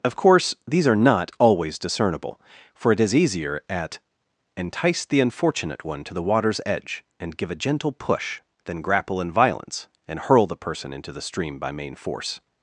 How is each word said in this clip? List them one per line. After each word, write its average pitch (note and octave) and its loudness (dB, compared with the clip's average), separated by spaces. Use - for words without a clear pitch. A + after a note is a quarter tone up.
Of - 0
course, F#3 4
these D3+ 2
are A#2 6
not G#2 4
always E2+ 4
discernible, E2+ -2
for - 2
it G2+ 4
is G#2 4
easier F2+ 0
at F2 -6
entice F#2+ -4
the C#3+ 2
unfortunate B2 -2
one D2 -6
to - -14
the F2 -4
water's G#2+ 2
edge - -6
and E2+ -8
give F2 -6
a F2 -4
gentle C#3 -2
push - -4
than E2+ -6
grapple F#2+ 0
in F2 -4
violence G2+ 0
and D#2+ -8
hurl A#2 6
the D#2+ -6
person C#2+ -8
into C#2 -12
the C#2+ -12
stream D2+ -6
by C2+ -6
main D2 -10
force. - -8